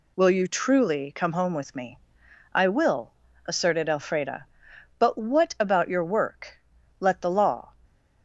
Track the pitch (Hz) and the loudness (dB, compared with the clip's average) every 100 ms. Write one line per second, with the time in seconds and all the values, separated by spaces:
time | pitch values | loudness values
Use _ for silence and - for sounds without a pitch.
0 | _ - 185 190 185 - - 269 214 147 | _ 2 4 4 0 -2 2 2 4 0
1 | 139 - 175 170 180 160 139 - 123 120 | -4 -4 -2 0 -2 -4 -8 -12 -14 -18
2 | _ _ - - _ 160 185 226 320 135 | _ _ -20 -20 _ 0 2 2 0 0
3 | 113 _ _ _ - 170 180 165 156 147 | -6 _ _ _ -8 -2 0 0 -2 -4
4 | - 160 135 - - _ - - - _ | -2 -4 -4 -10 -16 _ -20 -20 -20 _
5 | 233 - 220 294 330 - 202 190 180 180 | 0 0 0 0 0 -2 0 0 2 -2
6 | 165 214 139 _ - - _ _ _ _ | -2 -2 -2 _ -20 -20 _ _ _ _
7 | 190 185 175 190 196 120 - _ _ _ | -2 0 -2 2 0 0 -10 _ _ _
8 | _ _ | _ _